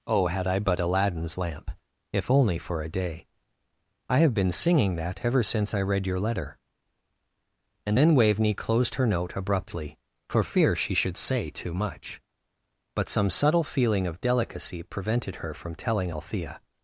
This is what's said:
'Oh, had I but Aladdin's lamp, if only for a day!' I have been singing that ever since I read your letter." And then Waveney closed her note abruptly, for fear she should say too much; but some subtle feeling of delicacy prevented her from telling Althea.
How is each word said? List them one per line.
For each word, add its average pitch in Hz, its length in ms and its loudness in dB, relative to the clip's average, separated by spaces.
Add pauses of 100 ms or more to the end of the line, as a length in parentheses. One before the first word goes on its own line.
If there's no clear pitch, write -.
'Oh, 101 200 4
had 92 200 -2
I 95 120 2
but 98 200 0
Aladdin's 90 580 0
lamp, 87 340 -4 (400)
if 101 200 -2
only 120 260 4
for 82 240 -4
a 80 80 -6
day!' 85 380 -4 (800)
I 127 100 2
have 151 140 4
been 95 180 2
singing 117 440 2
that 82 280 -4
ever 120 200 2
since 107 300 0
I 101 80 0
read 98 260 0
your 92 120 -2
letter." 98 380 -4 (1300)
And 107 120 2
then 151 200 6
Waveney 107 400 4
closed 117 400 0
her 131 120 0
note 90 300 -2
abruptly, 95 600 -4 (320)
for 110 140 2
fear 127 320 2
she - 200 -2
should 92 220 -2
say 110 340 -2
too - 220 -6
much; - 480 -6 (720)
but 104 160 -2
some 101 220 2
subtle 156 320 4
feeling 110 440 0
of 87 140 -6
delicacy 123 640 -2
prevented 104 540 -4
her 80 180 -6
from 85 200 -8
telling 98 360 -2
Althea. 82 520 -6 (220)